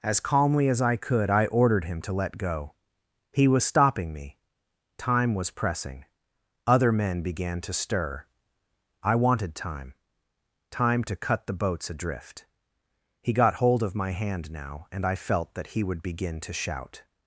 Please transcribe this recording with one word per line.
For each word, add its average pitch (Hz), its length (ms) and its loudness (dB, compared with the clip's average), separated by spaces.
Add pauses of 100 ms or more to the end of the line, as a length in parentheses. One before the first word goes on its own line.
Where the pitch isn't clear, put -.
As 107 160 0
calmly 143 480 4
as 123 140 2
I 120 140 4
could 110 340 0
I 104 180 6
ordered 113 380 4
him 85 180 -4
to 98 100 -4
let 95 240 -2
go. 80 360 -4 (580)
He 139 160 4
was 131 180 4
stopping 131 500 2
me, 71 240 -14 (600)
time 123 380 0
was 92 160 -4
pressing, 71 540 -6 (600)
other 123 260 6
men 101 300 0
began 87 400 -4
to 95 120 -8
stir; 78 520 -4 (760)
I 113 120 4
wanted 120 400 2
time 69 380 -10 (800)
time 120 320 2
to 110 120 -4
cut - 320 -4
the 107 60 -4
boats 90 360 -2
adrift. 78 560 -8 (760)
He 120 120 -2
got 117 220 4
hold 123 280 2
of 98 140 -4
my 95 160 -2
hand 87 400 -4
now, 73 400 -12
and 95 140 -4
I 92 100 0
felt 87 380 -4
that 87 140 -10
he 110 160 -4
would 90 180 -4
begin 85 400 -6
to 85 120 -10
shout. - 500 -8 (240)